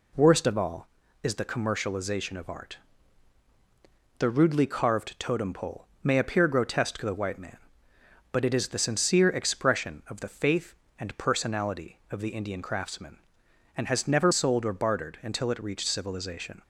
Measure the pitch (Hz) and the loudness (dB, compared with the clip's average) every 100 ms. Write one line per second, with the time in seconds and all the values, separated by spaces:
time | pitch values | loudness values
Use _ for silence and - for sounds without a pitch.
0 | _ - 151 156 123 107 87 85 - _ | _ 6 8 8 4 0 -2 -4 -16 _
1 | _ _ 131 104 104 123 110 107 104 95 | _ _ -6 -4 -4 -2 -2 0 -2 -4
2 | 92 101 - 92 - 85 - - _ _ | -2 -4 -4 -8 -10 -12 -12 -18 _ _
3 | _ _ _ _ _ _ _ _ - _ | _ _ _ _ _ _ _ _ -20 _
4 | _ _ 123 123 165 147 139 - 123 110 | _ _ 2 6 4 4 0 2 2 2
5 | - - - 117 98 90 90 - - _ | -2 -8 -4 -2 -2 -4 -8 -10 -18 _
6 | 143 135 127 185 170 135 113 - 123 - | 2 2 2 2 4 4 0 0 -2 -2
7 | 110 95 98 92 87 - - _ _ _ | -4 -2 -4 -4 -14 -18 -20 _ _ _
8 | - - _ 127 123 127 - 107 - 110 | -20 -20 _ 0 2 2 0 -2 -2 0
9 | - 180 185 151 - - 135 123 - 76 | 4 6 4 2 -2 2 2 2 -4 -12
10 | - 104 - - 143 165 - _ _ _ | -14 -10 -10 0 2 2 -2 _ _ _
11 | 110 - - 120 117 107 104 92 80 - | -12 -4 -2 0 0 -2 -2 -4 -10 -20
12 | _ 101 110 110 104 95 - 101 90 - | _ -6 -6 -6 -6 -8 -6 -6 -6 -12
13 | 78 - _ _ _ _ _ - 123 127 | -14 -18 _ _ _ _ _ -8 -2 -2
14 | - 147 180 165 143 120 110 95 113 101 | 2 4 4 4 2 2 0 0 0 0
15 | 78 - 117 104 120 120 104 95 - - | -4 -10 -8 -4 -2 -2 -6 -4 -4 -4
16 | 95 92 95 85 - - | -6 -6 -8 -10 -12 -12